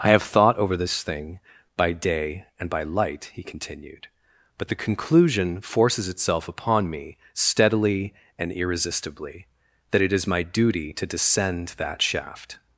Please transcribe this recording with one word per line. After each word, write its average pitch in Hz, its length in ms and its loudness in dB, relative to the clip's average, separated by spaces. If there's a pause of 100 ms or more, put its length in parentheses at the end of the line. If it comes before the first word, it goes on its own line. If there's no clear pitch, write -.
"I 104 60 4
have 107 140 6
thought 107 340 4
over 98 180 0
this 87 280 -4
thing 80 360 -8 (380)
by 87 160 2
day 82 520 -4 (140)
and 85 120 -8
by 80 100 -2
light," 78 520 -4
he 92 100 -12
continued, - 640 -14 (500)
"but - 100 -6
the - 80 0
conclusion 107 880 2
forces 113 480 2
itself 87 380 -2
upon 104 420 0
me, 76 280 -10 (180)
steadily 107 800 4 (240)
and 85 120 -4
irresistibly, 85 920 -4 (460)
that 98 100 4
it 95 100 2
is 95 140 2
my 90 160 0
duty 87 540 -2
to - 120 -8
descend 87 720 0
that 76 240 -6
shaft. - 580 -6 (200)